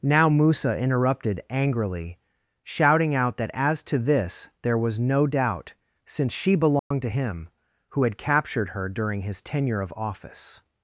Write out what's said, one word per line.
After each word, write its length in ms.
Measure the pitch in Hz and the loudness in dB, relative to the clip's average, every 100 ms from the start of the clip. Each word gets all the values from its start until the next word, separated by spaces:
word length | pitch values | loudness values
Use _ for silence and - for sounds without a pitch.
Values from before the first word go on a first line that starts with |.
Now 260 | 139 151 160 | 4 4 6
Musa 460 | 151 156 156 131 92 | 6 4 4 0 0
interrupted 640 | 127 127 127 135 110 95 - | 2 2 2 0 -2 -4 -4
angrily, 680 | 131 139 117 104 87 82 85 _ _ _ _ | -2 0 0 -2 -4 -8 -14 _ _ _ _
shouting 500 | - - 147 160 160 | -12 2 4 4 2
out 240 | 139 123 120 | 2 0 0
that 140 | 110 | -4
as 300 | - 143 156 | 0 0 -2
to 160 | - 135 | -2 -2
this 500 | 120 143 85 - - _ | 2 2 0 -6 -10 _
there 140 | 120 117 | -2 0
was 220 | 117 110 | 0 0
no 280 | 123 139 147 | 0 2 2
doubt, 480 | 135 123 87 - _ _ _ | 0 0 -2 -10 _ _ _
since 280 | - - 131 | -10 -4 -2
she 220 | - 190 | -2 2
belonged 480 | 190 156 143 _ 139 | 4 4 2 _ -4
to 60 | 117 | -2
him, 420 | 120 123 85 80 _ _ _ _ | -2 -4 -6 -10 _ _ _ _
who 140 | 139 | -2
had 140 | 123 107 | 0 -2
captured 520 | - 147 - 120 98 | 0 0 0 -4 -4
her 180 | 98 95 | -4 -6
during 340 | 98 107 101 | -4 -4 -4
his 200 | 101 98 | -6 -8
tenure 400 | - 147 135 107 | -6 -4 -2 -2
of 100 | 92 - | -4 -6
office. 640 | 110 98 - - - - _ _ | -8 -8 -14 -14 -14 -16 _ _